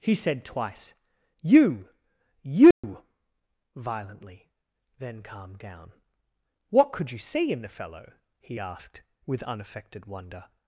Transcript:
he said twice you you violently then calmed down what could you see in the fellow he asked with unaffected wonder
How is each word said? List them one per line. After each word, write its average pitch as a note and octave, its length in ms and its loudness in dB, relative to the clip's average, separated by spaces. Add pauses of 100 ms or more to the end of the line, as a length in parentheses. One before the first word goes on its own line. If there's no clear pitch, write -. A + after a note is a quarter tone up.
he G#3+ 120 2
said C#3+ 280 -2
twice - 520 -8 (480)
you E3+ 460 6 (520)
you C#3+ 600 6 (720)
violently G#2 760 -12 (480)
then A#2+ 240 -14
calmed G2 380 -18
down F2+ 320 -18 (800)
what C#4 200 6
could C3+ 200 -6
you A#2 80 -10
see D4+ 320 -2
in C3 100 -6
the G#2 80 -14
fellow - 440 -14 (260)
he A#2+ 200 -12
asked F#2 460 -12 (240)
with C3 160 -6
unaffected G#2 600 -12
wonder F#2 440 -14 (180)